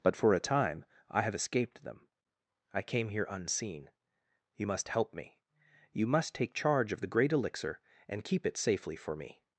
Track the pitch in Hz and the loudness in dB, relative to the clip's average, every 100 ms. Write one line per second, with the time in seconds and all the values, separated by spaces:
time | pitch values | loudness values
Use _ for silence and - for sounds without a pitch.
0 | 92 - 113 90 - 139 104 78 - _ | 2 6 6 6 4 2 2 -2 -14 _
1 | _ 104 110 98 - 127 117 - - - | _ 0 0 -4 -2 -2 -2 -6 -14 -14
2 | _ _ _ _ _ _ _ 101 - 123 | _ _ _ _ _ _ _ -6 -2 -2
3 | 110 104 101 98 87 - 110 78 67 _ | -2 -2 -4 -6 -6 -4 -6 -8 -14 _
4 | _ _ _ _ _ - 104 95 - 117 | _ _ _ _ _ -6 -4 -2 -2 0
5 | 113 82 - _ _ _ _ _ _ - | -2 -4 -14 _ _ _ _ _ _ -2
6 | 110 151 - - 123 - 151 143 107 95 | 2 2 0 -4 -4 0 2 2 2 -2
7 | 95 113 139 151 95 - 78 78 _ _ | 0 2 4 2 0 -4 -8 -8 _ _
8 | - 104 - 185 - - - 98 85 80 | -10 -8 -2 0 0 0 0 0 -2 -8
9 | - 78 71 - _ | -8 -8 -10 -16 _